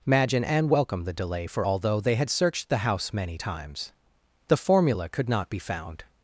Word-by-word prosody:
Madge 135 -1 +4
and 125 -2 +2
Anne 155 +1 +2
welcomed 130 - +2
the 90 - -5
delay 85 -1 -5
for 100 - -3
although 100 +2 0
they 120 +3 +2
had 140 +3 0
searched 175 +5 +1
the - - +2
house - - -1
many 90 -5 -5
times, 80 -6 -8 0.5
the - - +5
formula 145 - +3
could 130 +4 -4
not 105 -7 0
be - - -6
found. 80 -1 -8
105 Hz, 200 wpm, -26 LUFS, 90-135 Hz, 0.5 s, the